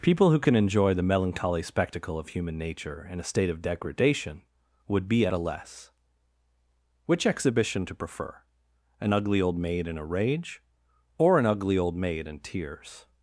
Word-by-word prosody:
People 180 Hz, +1 st, +6 dB
who 155 Hz, -, +5 dB
can 130 Hz, -, +4 dB
enjoy 100 Hz, -2 st, +4 dB
the 90 Hz, -, -1 dB
melancholy 90 Hz, -2 st, 0 dB
spectacle 80 Hz, -, -3 dB
of 80 Hz, 0 st, -9 dB
human 85 Hz, -1 st, -6 dB
nature 80 Hz, 0 st, -8 dB
in 90 Hz, -1 st, -9 dB
a -, -, -8 dB
state 95 Hz, +1 st, 0 dB
of 80 Hz, -1 st, -9 dB
degradation 85 Hz, -, -1 dB, 0.5 s
would 100 Hz, -2 st, -1 dB
be 115 Hz, 0 st, +4 dB
at 90 Hz, -, -1 dB
a 90 Hz, -, 0 dB
less 85 Hz, -1 st, -8 dB, 1.1 s
which -, -, +2 dB
exhibition -, -, +1 dB
to -, -, -11 dB
prefer -, -, -10 dB, 0.6 s
an 105 Hz, -, +1 dB
ugly 100 Hz, -1 st, +2 dB
old 90 Hz, -1 st, 0 dB
maid 85 Hz, 0 st, -3 dB
in 80 Hz, -1 st, -7 dB
a 75 Hz, -, -9 dB
rage, 115 Hz, -, -2 dB, 0.5 s
or 175 Hz, +3 st, +7 dB
an 125 Hz, -8 st, +4 dB
ugly 100 Hz, -2 st, +1 dB
old 85 Hz, -1 st, 0 dB
maid 80 Hz, -4 st, -4 dB
in 75 Hz, -1 st, -12 dB
tears. -, -, -10 dB
90 Hz, 170 wpm, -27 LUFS, 85-105 Hz, 1.1 s, or